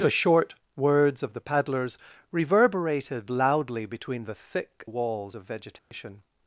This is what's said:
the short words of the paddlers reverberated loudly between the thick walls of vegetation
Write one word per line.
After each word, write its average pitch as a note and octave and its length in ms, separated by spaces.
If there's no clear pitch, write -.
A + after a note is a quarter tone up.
the E3+ 80
short E3 460
words C#3+ 460
of A#2 120
the A#2 80
paddlers C3 580
reverberated E3 960
loudly B2 560
between A#2 380
the A2 100
thick - 520
walls A2 500
of G2 120
vegetation G#2+ 800